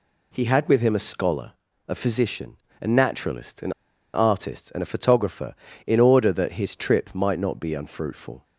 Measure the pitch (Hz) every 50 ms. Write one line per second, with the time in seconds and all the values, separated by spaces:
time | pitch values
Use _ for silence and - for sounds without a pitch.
0 | _ _ _ _ _ _ - - 123 113 131 139 143 - 143 117 120 113 107 98
1 | - - - - 98 90 80 69 57 53 _ _ _ _ _ _ _ - - -
2 | - 123 107 123 120 - - - - 57 57 _ _ _ _ _ - 104 117 127
3 | 135 120 - - - 82 65 60 - - - - - 92 90 _ _ _ _ _
4 | _ _ - - 113 110 101 92 - - 64 - - - - 85 90 - - -
5 | - - 123 120 104 90 - - 71 57 - _ - - - - _ - 113 113
6 | 120 127 131 131 110 104 87 92 90 - 87 98 104 - - _ - - 123 -
7 | - - - 92 98 101 92 82 95 92 - - - 80 78 71 76 78 - -
8 | 80 71 - - - - 58 65 _ _ _